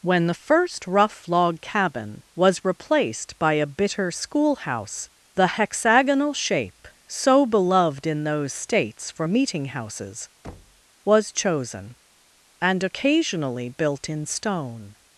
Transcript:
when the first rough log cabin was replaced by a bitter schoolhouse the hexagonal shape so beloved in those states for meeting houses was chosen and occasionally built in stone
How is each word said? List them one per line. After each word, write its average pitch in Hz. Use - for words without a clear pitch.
when 175
the 175
first -
rough 202
log 170
cabin 117
was 180
replaced 190
by 156
a 151
bitter 185
schoolhouse 160
the 185
hexagonal 269
shape -
so -
beloved 180
in 151
those 151
states -
for 160
meeting 175
houses 107
was 214
chosen 123
and 185
occasionally 165
built 143
in 151
stone 117